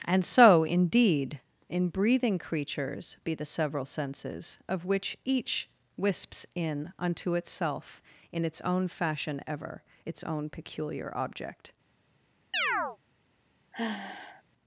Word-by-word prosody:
And 185 +1 +3
so, 205 -10 +10
indeed, 170 - +4 0.3
in 180 0 +1
breathing 220 +3 +3
creatures 150 -2 -4
be 165 - -2
The 150 - -6
several 145 -3 -1
senses, 140 +3 -5
of 185 -1 -3
which 195 +1 0
each 265 -1 0 0.3
wisps 200 -2 -1
in 155 -2 -3
Unto 175 0 -1
itself, 175 - -4 0.3
in 170 -1 -2
its 165 -1 -3
own 180 +1 +1
fashion 155 -4 -3
ever, 150 -1 -8 0.2
Its 165 - -6
own 150 -1 -4
peculiar 155 -1 -7
object. - - -7
170 Hz, 105 wpm, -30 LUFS, 150-185 Hz, 0.3 s, so